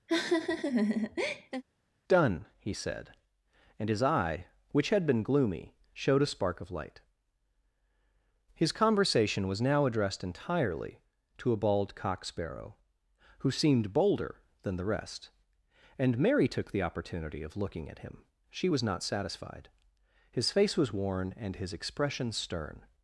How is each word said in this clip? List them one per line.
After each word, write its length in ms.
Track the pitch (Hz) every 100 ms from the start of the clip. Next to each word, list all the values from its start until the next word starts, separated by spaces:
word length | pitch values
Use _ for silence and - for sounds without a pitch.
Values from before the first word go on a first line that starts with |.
| - 339 - 330 320 320 294 247 214 220 214 - 554 - - 262 - _ _ _ _
"Done!" 380 | 180 139 82 - _
he 160 | 107
said; 440 | 95 - 55 - - _ _ _ _ _ _
and 80 | 110
his 120 | 104
eye, 460 | 131 156 85 80 - _ _
which 200 | 143 143
had 160 | 208 156
been 180 | 117
gloomy, 500 | 104 143 120 87 - _ _
showed 300 | - - 135
a 100 | 143
spark 280 | - 92 87
of 100 | -
light. 300 | 85 73 - _ _ _ _ _ _ _ _ _ _ _ _ _ _ _
His 160 | - 165
conversation 760 | - 220 208 196 131 104 - 95
was 120 | 98
now 260 | 127 147 139
addressed 360 | 113 98 -
entirely 800 | 92 87 - 175 117 78 53 - _ _ _ -
to 140 | 127
a 40 | 110
bald 400 | 107 101 101 -
cock 280 | 104 90
sparrow, 520 | - - 82 60 - - _ _ _ _ - -
who 100 | 139
seemed 420 | - 160 127 104
bolder 500 | 107 202 131 80 - _ _
than 140 | 101 90
the 80 |
rest; 460 | 92 104 - - - _ _ _ _ _ - -
and 180 | 131 120
Mary 300 | 190 285 143
took 240 | - -
the 120 | 101
opportunity 600 | 87 - - 90 78 76
of 140 | 78 101
looking 320 | 98 87 71
at 100 | -
him. 240 | - - _ _ _
She 180 | - 185
was 160 | 143
not 200 | 113 87
satisfied; 680 | - 104 90 - - - - _ _ _ _ _ _
his 200 | - 113
face 260 | 202 202 -
was 160 | 135
worn, 400 | 98 98 92 92 -
and 180 | 104 90
his 160 | 92
expression 600 | 85 - - 143 - 123
stern. 520 | 107 - 87 76 - - _